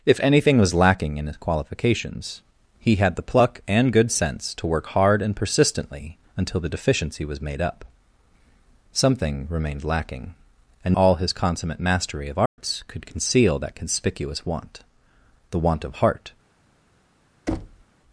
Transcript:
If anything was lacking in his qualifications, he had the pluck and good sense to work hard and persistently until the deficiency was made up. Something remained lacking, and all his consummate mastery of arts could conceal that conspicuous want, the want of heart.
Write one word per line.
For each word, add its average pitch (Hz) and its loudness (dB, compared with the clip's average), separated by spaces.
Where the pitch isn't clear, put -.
If - 4
anything 143 4
was 95 4
lacking 85 4
in 76 -6
his 73 -10
qualifications, - -4
he 117 4
had 92 2
the - -6
pluck - 2
and 117 2
good 117 4
sense - -4
to - -8
work 80 -2
hard 101 2
and 104 -2
persistently - -2
until 92 -2
the 80 -4
deficiency - -2
was 73 -8
made 71 -8
up. - -4
Something 76 0
remained 76 -4
lacking, 78 -4
and 92 4
all 92 6
his 90 -4
consummate 87 -2
mastery 87 -2
of 73 -6
arts - -4
could - -12
conceal 87 2
that - -8
conspicuous - -6
want, - -8
the 90 -2
want 80 0
of 65 -10
heart. - 0